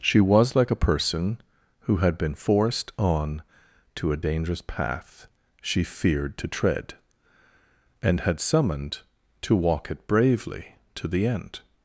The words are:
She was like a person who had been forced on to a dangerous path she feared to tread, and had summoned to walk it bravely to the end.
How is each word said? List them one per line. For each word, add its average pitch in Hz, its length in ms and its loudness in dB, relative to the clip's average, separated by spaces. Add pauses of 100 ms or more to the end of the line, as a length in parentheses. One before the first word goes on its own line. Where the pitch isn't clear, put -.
She - 180 4
was 104 360 4
like 127 160 4
a - 160 2
person 85 560 0 (380)
who 104 180 0
had 85 180 2
been 78 180 -2
forced 107 640 0
on 78 440 0 (540)
to 76 180 -2
a 76 80 -4
dangerous 80 420 -2
path - 680 -8 (320)
she - 240 -2
feared 73 540 -2
to - 100 -8
tread, - 460 -2 (1040)
and 90 200 0
had 85 200 -2
summoned 76 600 -2 (380)
to - 160 2
walk 85 340 0
it 78 160 -10
bravely 117 680 0 (200)
to - 120 -8
the 90 180 -2
end. 95 360 -6 (220)